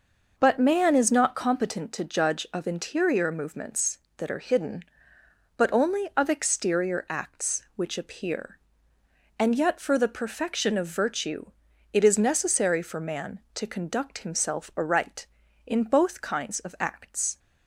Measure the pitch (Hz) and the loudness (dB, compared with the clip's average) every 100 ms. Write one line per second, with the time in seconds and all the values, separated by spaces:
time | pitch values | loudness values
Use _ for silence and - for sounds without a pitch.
0 | _ _ _ _ 262 254 254 339 359 285 | _ _ _ _ 4 6 4 4 4 4
1 | 226 240 247 - 247 254 - 185 151 - | 6 4 2 0 -2 0 -2 -4 -8 -8
2 | 165 - 156 156 - 180 175 170 - 311 | -4 0 2 0 -6 -6 -4 -6 -4 0
3 | 359 220 170 160 151 - - - - - | 2 2 0 -4 -8 -8 -8 -4 -4 -6
4 | _ - - - - 247 160 - - _ | _ -10 -8 -8 0 0 0 -8 -14 _
5 | _ - _ _ _ - 233 226 320 403 | _ -20 _ _ _ 0 2 4 2 0
6 | 392 - 285 302 - - 190 170 185 180 | -2 0 0 0 -2 -2 0 0 0 -4
7 | - 156 - _ - - - - 175 - | -4 -8 -8 _ -6 -6 -8 -8 -6 -6
8 | 170 - 180 - - - _ _ _ _ | -10 -10 -6 -6 -8 -20 _ _ _ _
9 | _ _ _ - 226 240 330 330 - 277 | _ _ _ 0 0 4 0 0 0 2
10 | 233 - 226 - 240 - 226 208 170 165 | 2 -2 -10 -6 -6 -2 0 0 -2 -2
11 | 220 - - 156 - _ _ _ _ 208 | -2 -2 -6 -6 -10 _ _ _ _ 4
12 | 214 202 220 311 349 - 190 165 175 160 | 6 6 2 2 0 0 2 0 -4 -8
13 | 160 151 - - _ - 214 202 170 233 | -6 -8 -8 -14 _ -10 -8 -6 -4 -4
14 | 277 - 170 165 - 151 - - 160 170 | -6 -10 -8 -4 -4 -4 -6 -6 0 0
15 | - - - _ _ _ - 226 220 277 | 0 -12 -20 _ _ _ -2 -2 4 4
16 | 359 - - 151 139 - 180 - 170 - | 4 -2 -6 -6 -6 -10 -10 -4 -6 -6
17 | - - - - _ _ | -12 -6 -6 -6 _ _